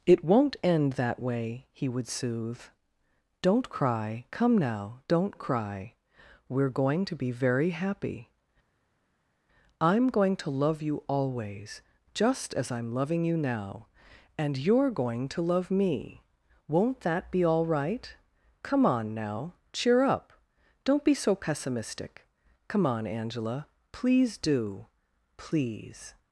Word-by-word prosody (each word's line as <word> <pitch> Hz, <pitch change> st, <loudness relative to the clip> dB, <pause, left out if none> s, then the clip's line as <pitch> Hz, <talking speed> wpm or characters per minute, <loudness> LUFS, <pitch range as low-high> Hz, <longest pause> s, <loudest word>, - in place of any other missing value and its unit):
"It 175 Hz, 0 st, +8 dB
won't 255 Hz, -, +6 dB
end 155 Hz, -6 st, +4 dB
that 125 Hz, -3 st, -1 dB
way," 120 Hz, +1 st, -5 dB
he 145 Hz, -, -4 dB
would 125 Hz, -2 st, -4 dB
soothe. 115 Hz, -1 st, -4 dB, 0.8 s
"Don't 215 Hz, +8 st, +4 dB
cry. 115 Hz, -3 st, -2 dB
Come 240 Hz, 0 st, +4 dB
now, 115 Hz, -, -2 dB
don't 175 Hz, +4 st, +1 dB
cry. 105 Hz, -8 st, -4 dB, 0.6 s
We're 135 Hz, 0 st, 0 dB
going 145 Hz, +7 st, +2 dB
to 185 Hz, -2 st, -6 dB
be 130 Hz, -4 st, -3 dB
very 130 Hz, +5 st, +2 dB
happy. 185 Hz, -, -5 dB, 1.5 s
I'm 210 Hz, +11 st, +5 dB
going 195 Hz, -5 st, +3 dB
to 155 Hz, -, -6 dB
love 150 Hz, +3 st, 0 dB
you 150 Hz, -1 st, -3 dB
always, 120 Hz, -7 st, -4 dB, 0.3 s
just 250 Hz, +6 st, +1 dB
as 135 Hz, -2 st, -3 dB
I'm 115 Hz, -1 st, -5 dB
loving 165 Hz, +6 st, 0 dB
you 165 Hz, 0 st, +1 dB
now, 110 Hz, -7 st, -4 dB, 0.5 s
and 145 Hz, -3 st, -1 dB
you're 245 Hz, -, +4 dB
going 125 Hz, -, -3 dB
to 175 Hz, -, -3 dB
love 175 Hz, +2 st, 0 dB
me. 190 Hz, -, 0 dB, 0.4 s
Won't 215 Hz, -, +2 dB
that 180 Hz, +1 st, -2 dB
be 180 Hz, -1 st, +2 dB
all 165 Hz, 0 st, +4 dB
right? 180 Hz, -, -2 dB, 0.5 s
Come 275 Hz, -2 st, +3 dB
on, 110 Hz, -, +1 dB
now. 110 Hz, -, -6 dB, 0.2 s
Cheer 245 Hz, +1 st, +4 dB
up. 270 Hz, -, +1 dB, 0.5 s
Don't 285 Hz, +2 st, +3 dB
be 305 Hz, -2 st, +6 dB
so 215 Hz, -7 st, +2 dB
pessimistic. 135 Hz, -, -6 dB, 0.4 s
Come 200 Hz, -4 st, +2 dB
on, 115 Hz, -4 st, -1 dB
Angela. 115 Hz, +5 st, -5 dB, 0.2 s
Please 255 Hz, -3 st, +3 dB
do. 115 Hz, -, -1 dB, 0.5 s
Please!" 115 Hz, -, -5 dB
145 Hz, 130 wpm, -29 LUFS, 120-190 Hz, 1.5 s, It